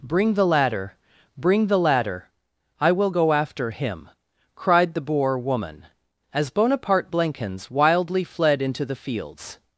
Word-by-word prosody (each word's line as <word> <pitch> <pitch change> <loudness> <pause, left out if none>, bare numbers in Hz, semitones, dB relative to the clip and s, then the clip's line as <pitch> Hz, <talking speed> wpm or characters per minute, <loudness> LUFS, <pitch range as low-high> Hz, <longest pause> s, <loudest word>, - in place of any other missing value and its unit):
"Bring 185 - +1
the 200 -2 +3
ladder! 125 - +1 0.4
bring 200 +5 +2
the 200 -1 +3
ladder! 125 - 0 0.5
I 165 +3 +4
will 195 +2 +1
go 165 -4 +2
after 150 -5 -2
him!" 105 - -7 0.5
cried 175 -1 +3
the 165 - -3
Boer 140 -2 -1
woman, 115 - -5 0.5
as 145 -1 -2
Bonaparte 210 -4 +1
Blenkins 135 - -4
wildly 170 +7 +2
fled 155 -5 +1
into 135 +2 -3
the 135 0 -6
fields. 125 -4 -9
150 Hz, 140 wpm, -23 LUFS, 130-180 Hz, 0.5 s, I